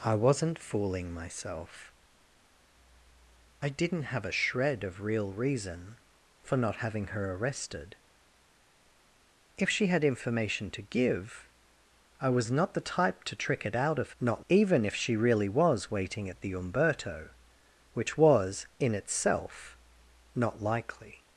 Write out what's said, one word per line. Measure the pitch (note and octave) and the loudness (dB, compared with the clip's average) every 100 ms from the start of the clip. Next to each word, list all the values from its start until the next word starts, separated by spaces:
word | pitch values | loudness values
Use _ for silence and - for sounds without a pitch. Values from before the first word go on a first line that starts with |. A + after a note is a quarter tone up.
I | A#2 | 2
wasn't | G#2+ A#2+ C#3+ D#3+ D#3+ | 4 4 4 0 -4
fooling | - G#2+ G2+ F#2 F2 | -4 -2 0 -2 -4
myself. | E2+ E2 - G#2+ E2 E2 - - - _ _ _ _ _ _ _ _ - - - - - - - _ | -8 -10 -10 -8 -10 -10 -16 -20 -20 _ _ _ _ _ _ _ _ -20 -20 -20 -20 -20 -20 -20 _
I | C#3+ | -6
didn't | C#3 E3+ F3 C3+ | -2 -2 -2 -2
have | B2+ | -4
a | F#2+ | -2
shred | - - B2 C#3 A#2 | -2 0 0 0 0
of | G2 F#2 | -6 -4
real | G#2 A2 G2+ | -2 0 -2
reason | G2 C3 C3 G2 E2+ F#2 A#2 _ _ _ _ | -2 -2 0 -4 -10 -14 -18 _ _ _ _
for | - C3+ | -2 0
not | A2+ - | 0 -2
having | A2+ G#2+ G2 | -4 -4 -4
her | G#2+ G2 | -4 -4
arrested. | F#2 B2 C3+ - D#2+ E2 - _ _ _ _ _ _ _ _ _ _ _ _ _ _ _ - | -2 -4 -4 -10 -10 -12 -18 _ _ _ _ _ _ _ _ _ _ _ _ _ _ _ -4
If | F#3+ | -2
she | - G3+ | 2 2
had | F3 | 4
information | D3 B2 B2+ A#2 G#2+ - G2 | 4 2 -2 0 0 -2 -6
to | - | -10
give, | G#2 A3 B3 G#2 G#2 - - _ _ _ _ _ _ _ | -4 2 2 2 -4 -14 -20 _ _ _ _ _ _ _
I | C3+ | 2
was | B2 A2 | 2 2
not | C3+ F#3+ | 0 0
the | E3+ | -2
type | - - F#3 - | -4 0 0 0
to | - | -10
trick | - - C#3 | -6 -2 -2
it | G#2+ | 0
out | A#2 D3 C#3+ | 0 0 0
of | A2 - | -4 -2
not | A#2+ G#2+ - | -2 -2 4
even | F#3 G#3 D3+ | 4 6 4
if | G#2 | 4
she | - - A2 | -2 0 4
really | A#2+ A2 G2+ | 4 4 4
was | A2+ E3+ A2+ - | 4 4 2 0
waiting | G#2 F#2+ - F#2+ | -4 -2 -4 -8
at | F2 | -6
the | G2+ | -6
Umberto, | F#2 F2+ A2+ D#3+ C3+ - D#2 D#2 - _ _ _ _ _ | -4 -2 2 2 0 -6 -10 -14 -20 _ _ _ _ _
which | - A2 - | -4 -4 6
was, | D#3 B2 F#2+ G2+ - _ | 8 8 4 -6 -12 _
in | C3 | -2
itself, | G#2 - - G3+ - - - - - - - - - - | 0 -4 0 2 0 -4 -14 -18 -20 -20 -20 -20 -20 -8
not | B2+ A2+ A2 | 0 0 0
likely. | G#2 A2+ - - G#2+ - _ | 0 0 -2 -14 -20 -20 _